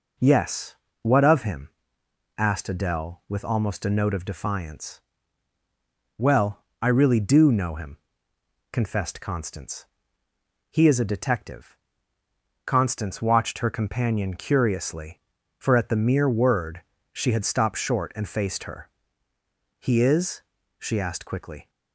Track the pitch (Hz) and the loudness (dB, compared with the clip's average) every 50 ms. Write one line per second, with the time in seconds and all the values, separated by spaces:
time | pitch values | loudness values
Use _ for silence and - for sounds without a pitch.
0 | _ _ _ _ 131 135 143 117 85 - - - - - _ _ _ _ _ _ | _ _ _ _ 4 4 4 4 2 -2 -10 -12 -12 -16 _ _ _ _ _ _
1 | - 113 120 139 139 147 165 139 - 107 85 69 67 - _ _ _ _ _ _ | 0 2 4 6 6 6 4 4 2 -4 -6 -6 -10 -18 _ _ _ _ _ _
2 | _ _ _ _ _ _ _ - 107 107 98 - - - 95 87 98 90 85 80 | _ _ _ _ _ _ _ -2 0 0 0 -2 -4 -6 -4 -2 -2 -2 -2 -4
3 | 80 85 87 _ _ _ 101 98 - 82 110 107 107 104 98 - - 101 101 104 | -6 -8 -12 _ _ _ -8 -6 -4 -4 -2 -2 -2 -2 -4 -4 -2 -2 0 0
4 | 104 104 98 92 90 101 92 - - 107 101 95 87 78 76 - - - - _ | 0 0 -2 -2 -4 -6 -8 -4 -4 -4 -4 -4 -6 -10 -12 -14 -16 -18 -18 _
5 | _ _ _ _ _ _ _ _ _ _ _ _ _ _ _ _ _ _ _ _ | _ _ _ _ _ _ _ _ _ _ _ _ _ _ _ _ _ _ _ _
6 | _ _ _ - 113 139 143 120 101 104 104 _ _ _ _ _ - 123 123 127 | _ _ _ 0 2 4 4 4 2 0 -4 _ _ _ _ _ 0 2 4 4
7 | 143 135 123 110 101 92 135 151 160 147 120 104 92 85 80 78 80 71 69 _ | 6 6 4 2 4 4 6 6 6 6 4 2 0 -2 -6 -8 -10 -12 -14 _
8 | _ _ _ _ _ _ _ _ _ _ _ _ _ _ - 123 110 - - 104 | _ _ _ _ _ _ _ _ _ _ _ _ _ _ -4 -4 -4 0 -2 -4
9 | 87 - - - - - 92 82 80 - - 78 67 - - - - _ _ _ | -4 -4 -10 -10 -8 -6 -6 -6 -8 -10 -14 -14 -14 -14 -14 -16 -16 _ _ _
10 | _ _ _ _ _ _ _ _ _ _ _ _ _ _ _ 156 165 156 135 120 | _ _ _ _ _ _ _ _ _ _ _ _ _ _ _ 4 6 6 6 4
11 | 117 95 104 - - 139 127 117 _ - 67 57 - - _ _ _ _ _ _ | 0 -2 -2 -4 -2 -2 -2 -2 _ -14 -16 -16 -18 -20 _ _ _ _ _ _
12 | _ _ _ _ _ _ _ _ _ _ _ _ _ - 135 127 131 123 - - | _ _ _ _ _ _ _ _ _ _ _ _ _ 0 2 2 2 0 -2 -4
13 | 110 98 - - 117 113 117 113 110 - - - - 113 - - 110 95 - 123 | -6 -6 -6 -4 0 2 2 2 2 0 -6 -4 -4 -4 -2 -2 -4 -4 -2 -2
14 | 123 117 113 107 98 95 90 - - - 143 135 123 110 95 85 - - - 80 | -2 0 0 0 -2 -4 -6 -8 -2 0 2 2 4 2 0 -2 -6 -10 -10 -10
15 | 78 80 87 _ _ _ _ _ _ _ _ _ - - 127 120 110 _ 113 107 | -12 -12 -16 _ _ _ _ _ _ _ _ _ 0 2 2 2 2 _ 0 0
16 | 107 120 131 143 143 139 117 110 123 131 113 92 82 80 82 87 _ _ _ _ | 2 2 2 2 2 2 2 2 2 2 2 0 -2 -6 -12 -14 _ _ _ _
17 | _ _ _ - - 131 107 110 101 - - 127 113 107 - - - - 127 101 | _ _ _ -4 -2 0 0 0 -2 -2 0 0 0 0 -2 -6 -4 -2 -2 -2
18 | 85 - - 107 107 - - 110 104 95 - - - - - - - _ _ _ | -2 -4 -6 -8 -8 -4 -2 -2 -2 -2 -4 -8 -10 -12 -14 -14 -16 _ _ _
19 | _ _ _ _ _ _ _ _ _ _ _ _ _ _ _ _ _ - 123 117 | _ _ _ _ _ _ _ _ _ _ _ _ _ _ _ _ _ 0 2 4
20 | 120 131 147 170 180 - - - _ _ _ _ _ _ _ _ - - 113 104 | 4 4 4 2 0 -4 -10 -12 _ _ _ _ _ _ _ _ -6 -4 -4 -2
21 | 95 90 87 - - - - 87 - - 78 73 - _ _ _ _ _ | -2 -4 -6 -8 -8 -8 -8 -8 -8 -10 -14 -14 -16 _ _ _ _ _